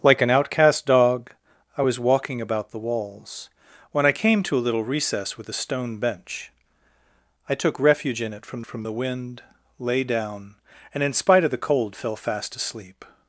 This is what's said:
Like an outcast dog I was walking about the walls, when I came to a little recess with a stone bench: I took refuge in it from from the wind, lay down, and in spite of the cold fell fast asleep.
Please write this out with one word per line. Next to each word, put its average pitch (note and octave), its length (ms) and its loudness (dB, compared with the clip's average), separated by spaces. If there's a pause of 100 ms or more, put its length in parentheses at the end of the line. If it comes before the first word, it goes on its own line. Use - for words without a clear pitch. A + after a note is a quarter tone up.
Like C3+ 180 6
an A#2+ 100 2
outcast D3 560 4
dog B2 420 4 (480)
I C#3+ 60 0
was B2 180 0
walking B2+ 400 2
about G#2+ 320 -4
the A2+ 60 -10
walls, G#2+ 720 -8 (420)
when C#3+ 140 2
I C#3+ 80 6
came G#3+ 300 2
to C#3 140 0
a - 20 2
little A2+ 260 0
recess A#2+ 520 -4
with A2 120 -14
a G#2 40 -10
stone B2 440 -6
bench: G#2+ 560 -6 (960)
I C#3 60 2
took - 220 -2
refuge C3+ 440 2
in A2 100 -4
it G#2 140 -14
from A#2 200 -10
from A2+ 200 -10
the A2+ 80 -6
wind, B2 500 -6 (360)
lay B2+ 260 -2
down, G#2 520 -6 (380)
and D3 80 -2
in C#3+ 120 -2
spite F#3 320 4
of C3+ 60 0
the B2+ 60 -2
cold A#2+ 380 0
fell A2 220 -6
fast G#2+ 360 -6
asleep. - 520 -12 (240)